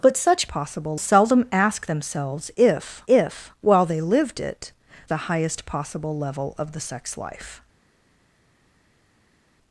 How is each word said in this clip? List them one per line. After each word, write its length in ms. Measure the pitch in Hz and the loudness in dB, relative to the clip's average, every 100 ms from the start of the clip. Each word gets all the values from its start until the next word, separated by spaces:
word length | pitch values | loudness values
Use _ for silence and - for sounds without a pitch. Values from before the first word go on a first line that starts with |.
But 160 | 262 262 | 4 4
such 320 | - - - | 2 2 0
possible 520 | 156 147 - 156 156 | -6 -6 -8 -6 -6
seldom 480 | - 202 220 247 240 | 4 6 6 4 2
ask 360 | 190 208 - | 0 0 -2
themselves 640 | - 151 - - 139 147 - | -6 -6 -4 -6 -6 -8 -10
if 480 | - 233 151 - - - | 4 4 4 -6 -16 4
if, 460 | 247 165 - - _ | 4 4 -6 -20 _
while 240 | 208 190 175 | 4 4 4
they 160 | 160 | -2
lived 380 | 165 254 285 - | 2 2 0 -4
it, 320 | 143 - - _ _ - - | -8 -8 -16 _ _ -20 -8
the 180 | 156 - | -6 -2
highest 380 | 165 160 - - | -2 -2 -6 -8
possible 520 | 147 143 160 156 151 | -8 -8 -8 -8 -6
level 360 | 143 139 139 - | -6 -6 -8 -8
of 140 | 151 | -8
the 80 | 156 | -8
sex 380 | - 127 - - | -12 -12 -12 -12
life. 440 | 80 - - - _ _ _ _ _ _ _ _ _ _ _ _ _ _ _ _ _ _ _ _ _ | -12 -12 -18 -20 _ _ _ _ _ _ _ _ _ _ _ _ _ _ _ _ _ _ _ _ _